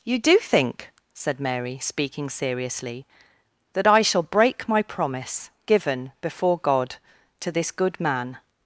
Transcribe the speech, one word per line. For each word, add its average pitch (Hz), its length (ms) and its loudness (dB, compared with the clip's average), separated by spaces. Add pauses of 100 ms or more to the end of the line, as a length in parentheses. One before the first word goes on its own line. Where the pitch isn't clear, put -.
'You 240 160 -2
do 320 180 6
think,' - 540 2 (220)
said 139 260 -6
Mary, 127 400 -4
speaking 143 500 -4
seriously, 127 760 -6 (680)
'that 196 140 2
I 214 140 8
shall 196 220 2
break 220 440 2
my 214 140 2
promise, 135 720 -6 (140)
given 135 460 0 (100)
before 175 360 0
God, 135 380 0 (440)
to 180 120 -6
this 165 200 -2
good 185 280 -2
man? 131 400 -4 (260)